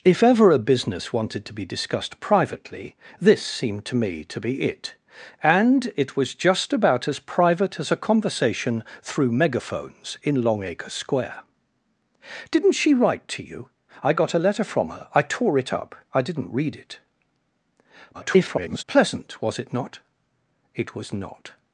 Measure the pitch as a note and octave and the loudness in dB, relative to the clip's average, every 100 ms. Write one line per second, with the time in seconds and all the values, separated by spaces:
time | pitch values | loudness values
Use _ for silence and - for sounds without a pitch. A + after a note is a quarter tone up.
0 | F#3 F3 A#3 A#3 G#3 C#3 A2 B2 - F2+ | 6 6 6 8 8 6 4 2 0 -6
1 | - A#2 A2+ A2+ - G#2 F#2 - - G#2+ | -4 -4 -2 -6 -10 -10 -8 -8 -4 -6
2 | - - - G3+ D3 - - - - _ | -6 -12 2 2 2 -4 -12 -14 -14 _
3 | - - F3+ F3+ - - A#2+ G2+ - B2 | -20 2 4 4 0 -6 -4 -4 -2 -2
4 | G#2+ D#2+ D2+ - A2 - C#3+ - - - | 0 -4 -8 -6 -4 -2 -4 -4 -16 -18
5 | _ - - _ D3+ F3+ A#3 C4+ A#3+ - | _ -20 -20 _ 2 4 4 2 0 -4
6 | C3+ - - - F3 F#3 - C4+ G3 B2 | -2 -2 -4 0 0 0 -2 0 2 2
7 | - C3+ - - F3 F3 F#3+ - C#3+ E3+ | -2 -8 -4 2 2 2 -2 -4 -4 -4
8 | - A3 G3+ - C3 G2 C3 A2+ - - | 2 2 0 0 -2 0 -4 -4 -6 -18
9 | - - C3 A#2 D#3+ A2 - E2+ C#2 - | -8 -2 0 2 2 0 -4 -8 -10 -16
10 | - - D3+ C#3 A#2 G#2+ F#2 E2 - - | -16 -6 -2 2 2 0 -4 -8 -12 -12
11 | - C3+ A#2 - _ _ _ _ _ _ | -4 -4 -4 -12 _ _ _ _ _ _
12 | _ _ - - - D#4+ G4 - E4 C4 | _ _ -18 -18 -2 2 4 4 2 4
13 | G#3 G#2 - - - - - _ _ - | 4 0 -8 -12 -12 -14 -16 _ _ -2
14 | C3+ D#3+ D#3+ E3+ F3+ G#3 - C3+ D#2+ - | 0 2 2 2 0 0 -2 -2 -2 -8
15 | - C#3+ D3 - A#3+ C#3+ B2+ - - - | 0 0 0 -2 2 2 0 -6 -6 -18
16 | _ C3+ B2+ D#3 - A#2+ D3+ - _ - | _ -2 -2 -6 -4 -4 -4 -6 _ -20
17 | _ _ _ _ _ _ _ _ _ - | _ _ _ _ _ _ _ _ _ -20
18 | - - - F#3+ - - - - - C#4 | -20 -12 2 2 2 -4 -6 -8 0 2
19 | G3+ - - - A2 - A#2 B2 - - | 2 -4 -12 -6 -6 -6 -6 -6 -8 -14
20 | _ _ _ _ _ _ _ - A2 A2 | _ _ _ _ _ _ _ -10 -8 -8
21 | G2+ G#2 F2+ - - _ _ | -10 -10 -10 -14 -20 _ _